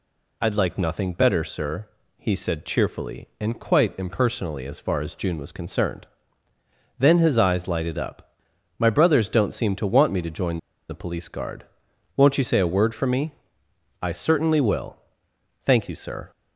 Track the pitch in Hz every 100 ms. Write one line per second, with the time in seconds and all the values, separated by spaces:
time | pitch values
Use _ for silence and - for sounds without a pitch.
0 | _ _ _ _ 113 104 92 - 85 -
1 | 92 87 - 87 76 - 73 85 107 _
2 | _ _ - 95 - 80 - - 101 -
3 | 64 58 - _ 107 117 - 165 110 -
4 | 92 - 123 - 87 73 65 69 - 78
5 | 78 - 95 82 71 - 85 - 95 50
6 | - _ _ _ _ _ _ _ _ _
7 | 139 170 165 117 95 90 87 85 82 80
8 | 67 - _ _ _ _ _ _ 113 110
9 | 170 143 104 117 101 - 110 95 101 120
10 | 147 92 82 80 90 82 _ _ - 78
11 | 90 85 - 78 57 50 - _ _ _
12 | _ - 139 139 127 113 90 92 113 -
13 | 127 127 151 _ _ _ _ _ _ _
14 | 90 87 - 160 160 156 120 76 52 -
15 | _ _ _ _ _ _ - 120 - 80
16 | - 53 - _ _